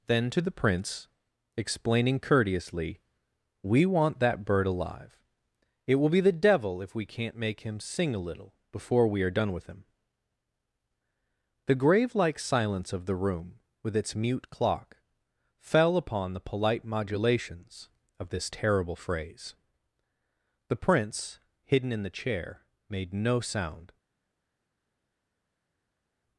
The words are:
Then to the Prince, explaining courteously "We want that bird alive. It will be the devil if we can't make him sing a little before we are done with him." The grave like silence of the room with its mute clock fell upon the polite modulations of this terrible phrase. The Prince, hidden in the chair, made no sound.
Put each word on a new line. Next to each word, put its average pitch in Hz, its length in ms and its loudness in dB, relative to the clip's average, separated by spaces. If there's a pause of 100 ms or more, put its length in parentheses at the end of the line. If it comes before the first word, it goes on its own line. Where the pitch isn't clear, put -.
Then 120 260 2
to 175 100 0
the 185 100 -4
Prince, - 560 -2 (480)
explaining 120 640 0
courteously 90 800 0 (600)
"We 120 240 4
want 160 340 0
that 120 260 2
bird 98 200 2
alive. 87 580 -6 (600)
It 131 100 4
will 143 140 2
be 185 120 6
the 190 100 6
devil 156 500 2
if 95 140 -10
we 110 100 -2
can't 117 300 -6
make 110 260 -4
him 107 180 -8
sing 147 360 -2
a 92 100 -4
little 95 300 -10 (160)
before 120 360 2
we 101 140 0
are 92 100 2
done 104 220 0
with 85 140 -8
him." 95 180 -18 (1800)
The 139 80 4
grave 185 400 4
like 170 240 2
silence 104 540 -2
of 90 120 -6
the 95 100 0
room 90 440 -4 (240)
with 104 120 -4
its 107 200 -2
mute 117 340 -2
clock - 480 -2 (600)
fell 165 400 2
upon 95 360 -2
the 95 140 -10
polite 107 360 0
modulations 107 1080 -2 (280)
of 95 120 -10
this - 200 -6
terrible 92 480 0
phrase. - 580 -8 (1160)
The 120 60 0
Prince, - 640 -2 (220)
hidden 127 300 0
in 107 120 -4
the 95 120 -8
chair, - 460 -6 (260)
made 95 240 -6
no 113 300 0
sound. 85 500 -6 (2500)